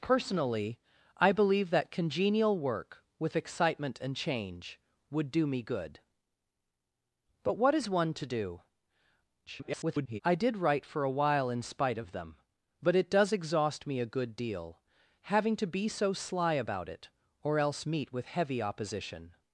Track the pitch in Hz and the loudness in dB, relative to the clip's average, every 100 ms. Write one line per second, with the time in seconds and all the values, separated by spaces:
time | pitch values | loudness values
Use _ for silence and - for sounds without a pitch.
0 | - 254 - 185 131 110 104 117 _ _ | 4 2 2 0 0 0 -2 -6 _ _
1 | _ - 185 202 202 196 185 165 - - | _ 4 6 6 6 4 4 2 2 -2
2 | 165 143 196 214 220 196 139 104 - - | -2 2 2 4 2 2 0 -2 -6 -20
3 | _ _ 160 170 - - 170 - 143 - | _ _ -2 -2 -4 2 2 2 -6 -4
4 | 131 131 - 123 98 87 - - _ _ | -6 -4 -2 -2 -4 -8 -14 -18 _ _
5 | _ 147 143 160 151 131 110 113 80 76 | _ -4 0 0 2 0 -2 -4 -4 -12
6 | _ _ _ _ _ _ _ _ _ _ | _ _ _ _ _ _ _ _ _ _
7 | _ _ _ _ - 190 254 302 214 185 | _ _ _ _ -2 2 2 2 0 0
8 | 160 151 131 120 98 87 _ _ _ _ | 0 -2 -4 -4 -4 -6 _ _ _ _
9 | _ _ _ _ - - - - 160 147 | _ _ _ _ -18 -14 -10 -6 -2 -2
10 | 131 110 170 175 240 214 170 147 - 156 | -4 -2 0 2 2 2 2 2 -2 -2
11 | 135 131 147 147 131 120 113 - 135 107 | -2 2 2 2 2 -2 -6 -2 0 0
12 | 101 95 80 78 _ _ _ _ 151 180 | -6 -10 -10 -16 _ _ _ _ 2 2
13 | 180 202 202 214 156 160 151 - 147 131 | 4 4 4 0 0 2 2 -2 -4 -2
14 | 117 131 123 110 117 92 82 - _ _ | -2 -2 -4 -4 -6 -4 -8 -16 _ _
15 | _ _ - 208 214 220 190 190 214 - | _ _ 0 0 2 0 -2 -2 -4 0
16 | 196 190 - 180 170 151 110 98 90 87 | -2 -2 -4 -2 0 0 -2 -4 -6 -12
17 | - _ _ _ 147 151 147 139 147 160 | -16 _ _ _ -2 2 0 -2 -4 -4
18 | 127 123 - 180 147 127 104 - 101 101 | -4 -6 -4 -4 -2 0 -2 -4 -6 -6
19 | - 82 85 _ _ | -8 -12 -14 _ _